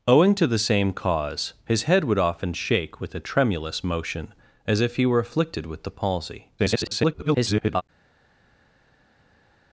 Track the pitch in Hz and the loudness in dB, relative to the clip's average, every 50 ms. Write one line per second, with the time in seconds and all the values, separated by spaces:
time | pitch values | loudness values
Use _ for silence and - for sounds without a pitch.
0 | _ - 123 147 180 196 202 - 170 123 117 107 - - 110 101 98 98 92 - | _ 6 6 6 6 6 4 4 2 2 2 0 2 2 2 2 2 0 -2 -2
1 | - 95 85 78 73 73 73 - - - - - _ - 117 110 - 151 180 190 | -2 0 0 0 -2 -4 -6 -8 -8 -10 -12 -16 _ -2 -2 0 2 2 2 2
2 | 165 123 104 95 90 85 85 - - 90 82 - - - 120 95 82 - - - | 2 2 2 2 2 2 0 -2 -4 -4 -4 -4 -2 0 0 0 0 -4 -10 -12
3 | 98 - - 87 - - - 139 135 117 92 80 80 80 - - - 87 85 82 | -12 -8 -8 -10 -10 -2 0 2 2 2 0 -2 -4 -6 -6 -4 -4 -2 -2 -2
4 | 82 - - 82 80 - - _ _ _ _ _ _ - 107 104 117 120 - - | -4 -6 -8 -8 -10 -10 -16 _ _ _ _ _ _ -2 0 0 0 0 0 0
5 | 127 127 120 120 113 - - 156 165 160 - - - 78 80 - - 98 - - | 0 2 2 0 0 0 -2 -2 -2 -2 -4 -10 -8 -8 -10 -8 -10 -12 -8 -2
6 | - 98 92 87 80 - - 110 - _ _ _ 104 95 - - - - - - | -2 0 0 -2 -4 -8 -14 -16 -18 _ _ _ 0 0 2 -2 -2 -6 -2 0
7 | - 160 - - - 147 151 123 117 104 104 107 - 107 - 92 - _ _ _ | 0 0 0 -2 -2 0 0 0 2 0 0 0 0 0 -2 -2 -6 _ _ _
8 | _ _ _ _ _ _ _ _ _ _ _ _ _ _ _ _ _ _ _ _ | _ _ _ _ _ _ _ _ _ _ _ _ _ _ _ _ _ _ _ _
9 | _ _ _ _ _ _ _ _ _ _ _ _ _ _ | _ _ _ _ _ _ _ _ _ _ _ _ _ _